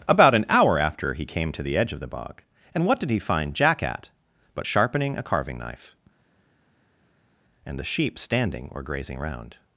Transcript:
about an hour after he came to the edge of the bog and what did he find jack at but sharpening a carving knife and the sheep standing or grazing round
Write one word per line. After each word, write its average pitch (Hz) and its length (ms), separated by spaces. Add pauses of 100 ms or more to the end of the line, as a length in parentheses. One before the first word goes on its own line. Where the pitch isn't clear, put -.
about 156 260
an 107 160
hour 147 300
after 73 340
he 73 120
came 80 260
to 73 120
the 69 140
edge 117 160
of - 60
the 67 80
bog 60 340 (320)
and 165 120
what 220 140
did - 100
he 110 100
find 78 340
jack 151 300
at 60 260 (440)
but - 140
sharpening 139 520
a - 60
carving 67 360
knife 58 360 (1700)
and 69 120
the 67 60
sheep - 340
standing 95 520
or 69 120
grazing 69 360
round 65 380 (200)